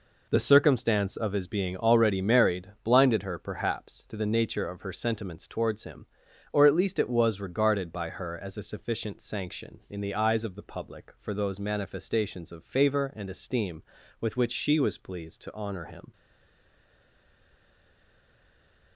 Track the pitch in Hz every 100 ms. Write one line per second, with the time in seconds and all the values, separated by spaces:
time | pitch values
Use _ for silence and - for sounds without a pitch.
0 | _ _ _ 113 - 143 147 127 - 107
1 | 95 - 107 98 92 101 92 90 113 120
2 | 110 98 98 123 104 90 - - 110 127
3 | 135 110 95 85 - 92 98 - - -
4 | - 104 104 113 113 - 87 92 98 -
5 | 117 110 101 82 - - 113 107 87 71
6 | - _ _ - _ 147 147 160 196 -
7 | 131 120 113 98 98 87 110 104 87 87
8 | 85 80 87 85 98 104 - 104 - 113
9 | 107 - - 104 92 - - 90 _ 101
10 | 101 95 110 113 110 92 - 92 80 78
11 | - _ - 101 101 95 101 104 98 117
12 | - 113 104 92 82 82 _ 131 143 139
13 | 139 110 98 92 - 127 98 80 - -
14 | - _ 113 123 120 - - 156 120 -
15 | - 90 80 - - - 101 95 82 82
16 | - _ _ _ _ _ _ _ _ _
17 | _ _ _ _ _ _ _ _ _ _
18 | _ _ _ _ _ _ _ _ _